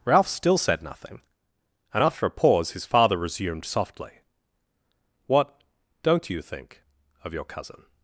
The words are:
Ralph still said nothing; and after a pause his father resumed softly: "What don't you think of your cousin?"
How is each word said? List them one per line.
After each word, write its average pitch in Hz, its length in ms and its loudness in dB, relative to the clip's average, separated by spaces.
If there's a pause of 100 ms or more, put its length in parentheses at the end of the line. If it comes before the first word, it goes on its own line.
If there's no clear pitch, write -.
Ralph 175 220 6
still 180 300 0
said - 240 0
nothing; - 400 -16 (720)
and 110 100 2
after 156 240 0
a 87 40 0
pause 98 420 2
his - 140 -12
father 110 320 4
resumed 85 480 -6
softly: - 460 -6 (1120)
"What 135 360 0 (400)
don't 165 280 0
you 82 120 -6
think - 400 -16 (420)
of 82 100 -10
your 76 100 -6
cousin?" - 400 -16 (200)